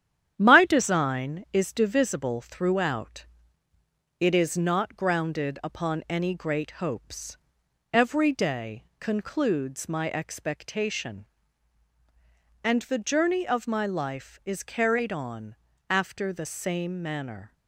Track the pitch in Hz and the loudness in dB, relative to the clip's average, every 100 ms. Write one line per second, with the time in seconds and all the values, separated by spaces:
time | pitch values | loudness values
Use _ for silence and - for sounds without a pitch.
0 | _ _ _ - 214 294 370 294 - 175 | _ _ _ 4 10 10 10 4 4 2
1 | 135 131 131 160 - 196 185 - 214 262 | 2 0 -4 -8 -2 0 0 0 2 4
2 | 262 165 131 120 - - 180 185 170 120 | 2 0 -2 -4 -6 -2 0 2 0 -2
3 | - - - _ _ _ _ _ _ _ | -6 -16 -20 _ _ _ _ _ _ _
4 | _ _ 180 175 165 175 175 180 214 - | _ _ 4 4 2 0 2 0 -2 -2
5 | 190 170 160 156 143 143 156 - 165 160 | 0 2 0 -2 -4 -4 -10 -4 -4 -4
6 | - 170 180 180 160 147 151 - 170 110 | -4 -2 -2 -4 -2 -2 -4 -6 -4 -4
7 | _ - - - _ _ _ _ _ 233 | _ -16 -14 -18 _ _ _ _ _ 2
8 | 247 294 302 277 175 127 113 110 _ _ | 2 2 0 2 -2 -2 -8 -12 _ _
9 | - 214 - - 277 151 135 135 - 160 | -4 -4 -4 -2 0 0 -2 -8 -6 -4
10 | 160 156 - - 156 147 - 220 214 - | -2 -4 -6 -8 -6 -8 -8 -4 -4 -4
11 | 127 101 107 _ _ _ _ _ _ _ | -8 -12 -16 _ _ _ _ _ _ _
12 | _ _ _ _ _ _ 220 233 - 254 | _ _ _ _ _ _ 0 0 0 -4
13 | 208 294 339 370 359 247 226 220 208 180 | 0 2 2 0 0 -2 -2 -2 -2 -2
14 | 139 135 - - - 196 - - 226 233 | -4 -6 -12 -14 -8 -8 -8 0 2 2
15 | 233 165 123 113 107 107 _ _ _ 190 | -2 -4 -6 -8 -12 -18 _ _ _ 0
16 | 185 - 196 175 156 - 190 175 175 185 | 0 -6 -6 -6 -10 -6 -4 -4 -4 -6
17 | 165 151 135 104 107 _ | -6 -6 -6 -10 -16 _